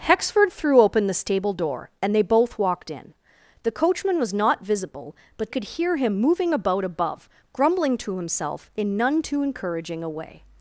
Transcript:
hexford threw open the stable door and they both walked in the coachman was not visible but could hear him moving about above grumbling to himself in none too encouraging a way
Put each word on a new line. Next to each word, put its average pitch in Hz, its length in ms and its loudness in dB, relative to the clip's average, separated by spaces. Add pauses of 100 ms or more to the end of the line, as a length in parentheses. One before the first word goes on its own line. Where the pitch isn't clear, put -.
hexford 381 500 4
threw 277 300 4
open 208 240 4
the 196 80 0
stable 196 400 -2
door 156 380 -4 (100)
and 208 140 0
they 214 80 4
both 226 340 2
walked 185 320 -2
in 151 240 -12 (480)
the 226 100 -2
coachman 349 460 0
was 226 160 -2
not 208 320 0
visible 180 500 -6 (220)
but 220 140 -6
could 233 160 -6
hear 339 320 -2
him 226 240 0
moving 339 340 2
about 196 300 0
above 170 460 -6 (240)
grumbling 294 460 2
to 190 180 -6
himself 160 580 -6
in 202 220 -2
none 277 260 0
too 285 200 -2
encouraging 170 600 -4
a 165 60 -6
way 156 340 -12 (180)